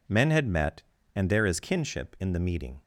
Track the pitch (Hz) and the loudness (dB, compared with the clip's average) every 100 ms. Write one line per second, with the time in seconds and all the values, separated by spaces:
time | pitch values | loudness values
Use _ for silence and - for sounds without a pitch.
0 | - 104 147 156 131 82 76 - _ _ | 0 2 4 2 2 0 0 -4 _ _
1 | _ 101 92 104 104 85 - 185 147 - | _ -2 2 2 2 0 -2 -4 -2 -6
2 | 65 - 95 87 90 85 64 69 | -10 -6 -4 -2 -2 -4 -8 -12